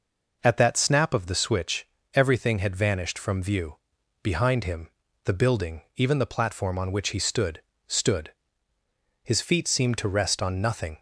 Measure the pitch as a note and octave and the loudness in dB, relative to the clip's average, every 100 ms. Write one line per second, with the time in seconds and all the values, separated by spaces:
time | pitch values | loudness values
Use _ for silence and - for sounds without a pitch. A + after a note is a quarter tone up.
0 | _ _ _ _ B2 - A#2+ - - C#3+ | _ _ _ _ 2 6 4 4 2 2
1 | D#3+ A#2 F2+ F2+ - G#2 - - - _ | 2 -2 -2 -4 0 0 0 -8 -8 _
2 | _ - C3+ B2 A#2+ G#2+ G2 F#2 G#2 F#2 | _ 2 4 2 2 0 -2 0 0 0
3 | F2+ - - F#2+ F2+ G2+ D#2+ - _ _ | -4 -6 -4 -2 0 -2 -2 -12 _ _
4 | _ _ G#2+ E2 B2 B2+ F2+ E2 E2 _ | _ _ -4 0 2 2 -2 -6 -10 _
5 | _ _ - F#2 B2+ A#2+ E2+ D#2+ _ - | _ _ -4 2 2 2 -2 -8 _ -2
6 | B2+ D3 A#2 - A2+ - F#2+ F2+ F#2 G2 | 0 2 0 -2 -4 -2 -4 -2 -2 -2
7 | - G2+ - - F#2 D#2+ _ _ _ - | -4 -4 -2 0 -2 -4 _ _ _ 0
8 | C3+ F2+ D#2 _ _ _ _ _ _ _ | 0 0 -4 _ _ _ _ _ _ _
9 | _ _ - A#2 - F3 - - B2 A#2 | _ _ -2 -2 2 0 0 0 0 0
10 | G#2 G2+ F#2+ - F#2+ F#2 A2 G#2+ E2+ D#2+ | 0 0 0 -2 -2 -2 -2 -2 -8 -8